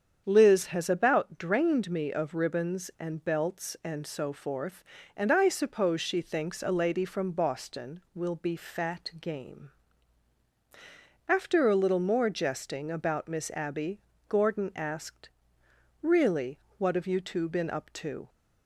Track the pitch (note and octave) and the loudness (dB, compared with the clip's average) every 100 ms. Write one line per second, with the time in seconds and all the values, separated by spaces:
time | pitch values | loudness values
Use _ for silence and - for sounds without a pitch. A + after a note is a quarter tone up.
0 | _ _ - G#3 G#3+ F#3+ - F3+ E3 F3+ | _ _ 4 8 10 8 4 -4 0 2
1 | A#3+ C#4+ - D#3+ E3+ G#3+ E4 C#4+ F#3 E3+ | 4 4 2 -8 0 2 4 2 0 -2
2 | D3 - D3+ E3 E3 E3+ E3+ F#3 F3+ _ | -2 -2 -4 0 0 0 -2 -4 -8 _
3 | E3 D#3+ E3+ D#3 E3 - - - E3+ D3+ | -8 -6 -2 0 -2 -4 -14 -10 -8 -8
4 | D3 - D3 C#3+ D3 C3+ E3 - _ - | -8 -6 -6 -6 -6 -6 -6 -10 _ -20
5 | - - G#3 E4+ G4 - C4+ - F#3 E3 | -20 -6 0 4 4 2 -6 0 0 0
6 | - F3+ - E3 D#3+ - - F3+ E3+ E3+ | -2 -4 -4 -6 -6 -6 -2 0 0 0
7 | F#3 - F#3+ F3 D#3 B2+ - C3+ B2 E3+ | -4 -4 -4 0 -2 -2 -10 -12 -12 -14
8 | _ F3 F3 E3+ F3 E3 - - E3 F3 | _ -6 -6 -4 -4 -6 -8 -6 -4 -6
9 | - E3 E3+ D3 B2 - C#3 _ _ _ | -12 -10 -8 -8 -10 -18 -20 _ _ _
10 | _ _ _ _ _ _ _ - - - | _ _ _ _ _ _ _ -20 -20 -20
11 | - _ - F#4+ - F4 B3 G3 F#3+ F#3 | -20 _ 0 0 4 4 6 4 4 2
12 | F3+ A#3+ A3+ - D3+ C3 - C#3 D3+ E3 | 2 2 0 0 -2 -4 -8 -8 -6 -4
13 | E3 D3+ - D#3+ - - D3 D3 D#3 G#3 | -2 -2 -4 -8 -6 -6 -6 -6 -6 -8
14 | _ _ _ G#3 G#3 G#3 F#3+ - D#3 D#3 | _ _ _ 2 2 0 -6 -6 -6 -6
15 | - _ - _ _ _ _ _ _ _ | -10 _ -20 _ _ _ _ _ _ _
16 | D4+ F4 C4 D#3+ B2+ D3 _ _ F#3+ F3 | 2 4 4 2 -4 -8 _ _ 0 0
17 | F3+ F#3 F#3 F3+ E3 F3 E3+ D#3 - - | 0 -2 -2 -4 -2 -2 -2 -6 -8 -10
18 | D#3 - - _ _ _ | -8 -8 -12 _ _ _